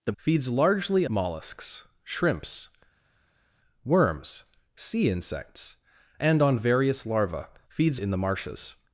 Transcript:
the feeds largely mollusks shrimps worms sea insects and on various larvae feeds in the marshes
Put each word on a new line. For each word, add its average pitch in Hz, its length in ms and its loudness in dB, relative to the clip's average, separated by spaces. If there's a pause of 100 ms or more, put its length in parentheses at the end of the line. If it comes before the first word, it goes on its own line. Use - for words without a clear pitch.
the 113 120 0
feeds 151 320 0
largely 185 600 2
mollusks - 800 -4 (160)
shrimps - 640 -2 (1160)
worms 117 580 2 (320)
sea 220 340 0
insects - 680 -6 (440)
and 156 200 4
on 139 180 4
various 127 460 2
larvae 104 380 0 (260)
feeds 156 320 0
in 101 140 -2
the 95 60 0
marshes - 580 -4 (180)